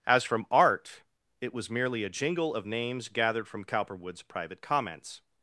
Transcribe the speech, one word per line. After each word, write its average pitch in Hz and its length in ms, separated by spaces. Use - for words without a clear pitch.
As 123 180
from 113 260
art, 131 540
it 123 120
was 104 160
merely 120 340
a 98 60
jingle 160 460
of 104 120
names 117 440
gathered 113 400
from 104 160
Cowperwood's 92 580
private 82 380
comments. 104 640